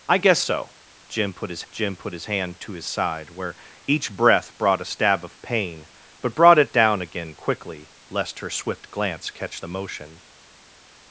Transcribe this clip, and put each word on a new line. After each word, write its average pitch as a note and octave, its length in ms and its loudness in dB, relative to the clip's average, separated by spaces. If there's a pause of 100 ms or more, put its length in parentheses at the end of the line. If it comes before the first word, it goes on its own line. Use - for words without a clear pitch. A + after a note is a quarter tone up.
"I F3 80 6
guess F#3 220 6
so." C#2+ 320 -4 (360)
Jim G2+ 260 -2
put - 160 -8
his F2 200 -10
jim G2+ 260 -4
put F#2+ 160 -10
his E2+ 140 -10
hand F#2+ 360 -4
to G#2+ 120 -12
his E2 120 -10
side, D#2+ 440 -4
where F2 260 -8 (320)
each C3+ 280 -2
breath G#2 420 4
brought F#2+ 240 4
a F2 40 -6
stab G2 380 0
of - 180 -16
pain, F2 460 -6 (340)
but A#2+ 140 -2
brought E3+ 220 8
it C#3+ 140 4
down A2 300 4
again E2 320 -8
quickly D#2 580 -6 (180)
lest G2 300 -4
her F#2 100 -8
swift - 420 -6
glance F#2+ 380 -4
catch - 320 -10
the - 80 -10
motion. F2 540 -10 (880)